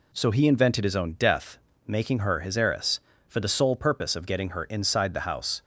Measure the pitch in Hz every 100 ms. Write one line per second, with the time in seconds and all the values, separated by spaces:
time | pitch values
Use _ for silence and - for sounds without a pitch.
0 | _ - 123 110 151 127 127 117 101 95
1 | 82 82 113 78 - - _ _ - 107
2 | 113 127 101 82 92 110 110 - - -
3 | _ _ _ - 101 - 135 123 151 131
4 | 85 85 90 92 92 90 78 107 101 110
5 | 98 76 87 67 - -